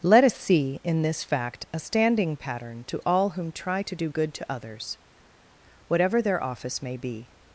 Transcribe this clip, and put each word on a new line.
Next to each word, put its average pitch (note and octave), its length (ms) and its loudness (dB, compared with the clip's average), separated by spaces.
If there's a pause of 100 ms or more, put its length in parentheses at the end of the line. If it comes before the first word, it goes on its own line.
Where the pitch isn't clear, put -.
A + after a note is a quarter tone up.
Let G#3+ 200 8
us C4 100 6
see C#3+ 500 2
in D#3+ 200 2
this D#3 200 -2
fact B2 480 -4
a D#3+ 80 -4
standing A3 560 2
pattern A#2+ 520 -8
to - 180 -4
all F#3+ 260 2
whom E3 200 -6
try F#3+ 320 -6
to - 120 -8
do E3 140 -4
good D#3 280 -2
to - 120 -10
others, A2+ 500 -10 (880)
whatever F#3 360 2
their G3 200 0
office B2+ 380 -6
may B2+ 160 -6
be. B2 320 -8 (260)